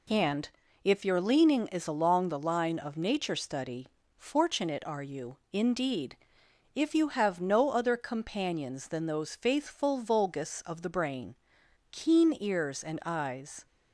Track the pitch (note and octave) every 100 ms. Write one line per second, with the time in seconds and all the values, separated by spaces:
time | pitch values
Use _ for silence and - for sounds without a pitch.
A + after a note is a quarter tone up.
0 | - G#3+ D#3+ C#3+ - _ _ _ F#3+ G3
1 | G3 F3+ F#3+ C#4+ D#4+ C4+ G#3+ F3+ E3 D3+
2 | E3 F3+ F#3 D3 D#3+ E3+ E3 E3 D3 D3
3 | F3+ D4 - E3 - D3 C3 B2 B2+ _
4 | _ _ - D4 E4 - E3+ C#3+ - C#3+
5 | C#3 C#3 B2 C3 _ G3 A#3+ A#3+ B3+ G#3
6 | C3 - _ _ _ _ _ - D4+ D#4
7 | D4+ B3+ G#3+ F3 F#3 G#3+ C#4 A#3 A#3+ A#3+
8 | - A3+ A3 G#3 F#3 E3 C3+ C3+ - D#3+
9 | D#3+ D#3 D#3 - A#3+ C#4+ C#4+ - C#4+ C4+
10 | A3+ A3 F#3+ D3+ D3+ - - E3 F3 F3
11 | D3+ C3+ F#2 - _ _ _ _ _ -
12 | - E4 E4 C#4 G3+ F3+ D3 C3+ D3+ D#3+
13 | E3+ E3 C#3 C3 C#3+ - - _ _